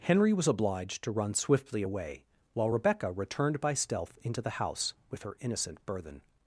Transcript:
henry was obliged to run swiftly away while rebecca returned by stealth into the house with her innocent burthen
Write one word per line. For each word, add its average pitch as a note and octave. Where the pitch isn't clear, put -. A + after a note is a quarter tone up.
henry G#3
was F#3
obliged G2
to B2
run G#2
swiftly C3
away F#2+
while A2+
rebecca A#2
returned C#3
by D3
stealth -
into A#2
the -
house -
with -
her G2+
innocent F#2+
burthen E2